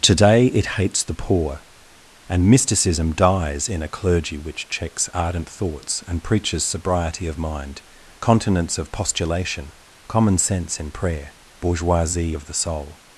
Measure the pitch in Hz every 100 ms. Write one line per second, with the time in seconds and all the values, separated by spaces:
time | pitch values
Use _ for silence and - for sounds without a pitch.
0 | - 90 101 113 127 107 - - 92 -
1 | - 85 - 92 76 67 - - - -
2 | - - - 92 90 135 - 101 95 82
3 | 80 78 92 95 78 71 - 90 78 -
4 | 92 87 73 73 78 - - - 82 -
5 | - 90 85 87 82 - 95 73 - -
6 | - 85 - 107 - 82 - 80 92 90
7 | 82 - 85 76 80 76 69 69 - -
8 | - - - 113 107 92 85 - 78 -
9 | 98 - 85 87 90 - 71 - - -
10 | - 113 110 92 - 95 80 - 76 -
11 | 90 78 71 - - - 87 82 87 85
12 | 82 85 82 78 76 80 - 78 73 76
13 | -